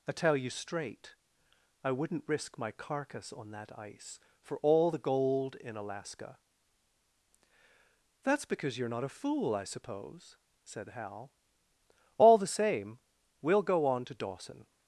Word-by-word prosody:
I - - -2
tell 160 -3 +3
you 130 -2 -3
straight, 165 +5 -7 0.7
I 135 - 0
wouldn't 155 +4 -4
risk 150 -1 -4
my 110 -2 -5
carcass 145 +5 -9
on 105 -3 -15
that 105 0 -14
ice 105 -2 -14 0.2
for - - -8
all 160 +3 +5
the 160 -2 -3
gold 135 0 0
in 120 -4 -13
Alaska." 100 -3 -11 1.8
"That's 285 +2 +1
because 145 - -4
you're 120 -2 -3
not 120 +3 -4
a - - -5
fool, 285 - -2
I 100 -1 -4
suppose," 100 - -12 0.3
said - - -12
Hal. - - -12 0.9
"All 225 +1 +12
the 195 -3 -3
same, 125 - -1 0.4
we'll 195 +8 +4
go 175 -7 +2
on 125 -2 +1
to - - -13
Dawson." 95 -2 -10
135 Hz, 145 wpm, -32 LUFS, 115-170 Hz, 1.8 s, All